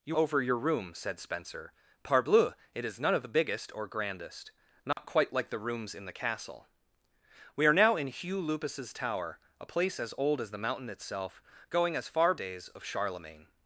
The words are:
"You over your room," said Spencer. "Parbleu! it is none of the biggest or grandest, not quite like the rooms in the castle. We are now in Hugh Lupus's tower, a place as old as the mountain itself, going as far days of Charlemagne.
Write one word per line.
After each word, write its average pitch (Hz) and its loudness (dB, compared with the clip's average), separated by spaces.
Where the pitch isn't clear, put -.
"You 160 0
over 151 4
your 123 2
room," 117 0
said 92 -4
Spencer. 85 -8
"Parbleu! 139 4
it 120 -4
is 110 -6
none 175 2
of 135 0
the 120 -6
biggest 123 0
or 107 -6
grandest, 98 -8
not - -4
quite - 4
like 127 0
the 117 -2
rooms 113 -4
in 98 -10
the 90 -8
castle. 107 -6
We 151 4
are 151 8
now 214 8
in 147 0
Hugh 180 -6
Lupus's 151 -4
tower, 95 -4
a - -12
place 180 0
as 117 -6
old 143 2
as 104 -4
the 104 -6
mountain 123 -2
itself, 98 -6
going 170 2
as 123 -4
far 170 4
days 92 -8
of - -16
Charlemagne. 85 -4